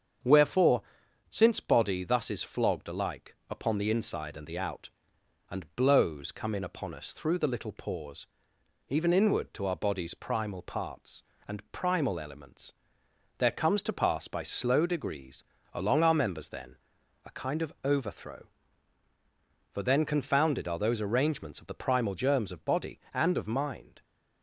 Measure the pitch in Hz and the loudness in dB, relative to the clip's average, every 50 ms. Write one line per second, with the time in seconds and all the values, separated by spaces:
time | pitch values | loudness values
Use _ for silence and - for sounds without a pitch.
0 | _ _ _ _ - 123 143 147 147 - - 190 180 151 123 113 - - - _ | _ _ _ _ 4 6 8 8 8 6 4 4 6 6 4 2 -2 -10 -20 _
1 | _ _ _ _ _ _ - - 220 233 220 - - - 135 120 110 104 95 92 | _ _ _ _ _ _ 4 6 6 6 6 2 2 4 4 4 6 4 0 -2
2 | 92 92 123 120 - - 110 92 - - - 127 117 104 92 80 - - 87 95 | 0 0 0 0 0 -2 -4 -4 -6 -6 -2 0 2 2 2 0 -4 -6 -4 -2
3 | 101 90 76 71 _ - - _ _ _ 104 - - 117 107 101 104 107 110 117 | -2 -4 -4 -8 _ -20 -20 _ _ _ -10 -4 -2 -2 0 0 0 0 0 0
4 | 107 - - 80 76 76 76 78 76 78 82 90 92 85 73 - - - _ _ | -2 -2 -4 -6 -6 -6 -8 -10 -8 -6 -4 -4 -4 -4 -6 -8 -14 -20 _ _
5 | _ _ _ _ _ _ _ _ _ _ 98 95 - - _ - 127 135 143 135 | _ _ _ _ _ _ _ _ _ _ -8 -8 -8 -8 _ 0 2 4 6 4
6 | 107 85 78 71 69 - - - - 110 107 98 95 - - - 101 90 80 71 | 4 2 -2 -6 -10 -10 -8 -6 -4 -2 -2 -2 -4 -6 -8 -8 -8 -8 -8 -8
7 | - - - - - 156 175 170 151 135 123 - - 113 - - - 107 92 85 | -10 -12 -12 -6 -2 -2 0 0 0 -2 -2 -4 -6 -8 -10 -8 -6 -4 -4 -4
8 | 76 73 73 - - _ _ _ _ _ _ _ _ _ _ _ _ _ 131 156 | -6 -10 -12 -14 -16 _ _ _ _ _ _ _ _ _ _ _ _ _ -2 0
9 | 156 170 175 185 214 208 - 95 73 - - - 98 95 92 82 - 101 101 92 | 2 4 4 4 4 4 2 2 0 -4 -6 -4 -2 -2 -2 0 0 0 0 0
10 | 85 85 - _ - - 123 110 107 107 98 90 - - - 110 95 80 67 - | -4 -6 -6 _ -6 -4 -2 -2 -2 -4 -6 -8 -10 -6 -4 -4 -4 -4 -8 -12
11 | _ - - - _ _ _ _ _ - 107 101 - _ - - - 180 185 175 | _ -12 -12 -12 _ _ _ _ _ -10 -10 -10 -10 _ -8 -4 0 0 0 2
12 | 147 113 92 82 76 76 69 71 71 67 - - - - _ _ _ _ _ _ | 0 0 -2 -2 -6 -8 -10 -14 -16 -18 -16 -16 -16 -16 _ _ _ _ _ _
13 | _ _ _ _ _ _ _ _ 123 120 - - - 160 202 202 - - 190 - | _ _ _ _ _ _ _ _ 0 0 2 2 2 2 2 2 0 -2 0 2
14 | - 90 80 80 - - - 85 80 - - - - 120 123 147 170 165 175 151 | 2 2 2 0 -4 -6 -6 -4 -2 -2 -2 0 2 2 4 2 2 0 -2 -4
15 | 123 98 80 71 65 65 - - _ _ _ _ _ _ - 101 92 101 123 151 | -4 -6 -6 -6 -10 -14 -16 -16 _ _ _ _ _ _ -6 -2 0 2 4 4
16 | 165 165 160 156 127 101 85 80 76 - - 67 64 65 73 _ _ _ _ _ | 4 4 4 4 2 0 0 -4 -6 -6 -8 -10 -10 -12 -18 _ _ _ _ _
17 | _ _ _ _ _ - _ - - 127 143 156 160 147 - _ - 139 143 139 | _ _ _ _ _ -16 _ -6 -4 -4 -2 -2 -4 -6 -8 _ 0 2 2 2
18 | 123 107 - - - 76 69 - - _ _ _ _ _ _ _ _ _ _ _ | 2 -4 -8 -8 -12 -12 -12 -14 -16 _ _ _ _ _ _ _ _ _ _ _
19 | _ _ _ _ _ _ _ _ _ _ _ _ _ _ _ 101 98 117 135 147 | _ _ _ _ _ _ _ _ _ _ _ _ _ _ _ -2 2 2 4 4
20 | 156 - 147 151 - - 139 139 156 160 139 95 82 87 85 85 101 113 120 104 | 2 2 0 -2 0 2 2 4 4 2 0 -2 -2 -2 -2 0 2 0 2 0
21 | 107 101 110 123 143 156 147 - - 76 73 - 90 - - _ - - 127 127 | 0 0 2 2 2 0 -2 -4 -8 -10 -10 -10 -10 -10 -10 _ -2 0 2 2
22 | 120 104 95 - 123 135 143 131 110 90 90 82 _ - 151 175 - 71 58 _ | 2 0 -2 0 0 2 2 2 0 -2 -6 -6 _ 0 0 0 -2 -6 -12 _
23 | _ - - 127 143 180 180 127 87 101 113 131 147 143 107 65 60 - - - | _ -8 -2 0 0 2 2 0 -2 -2 -2 -2 -2 -4 -6 -10 -14 -18 -20 -20
24 | _ _ _ _ _ _ _ _ | _ _ _ _ _ _ _ _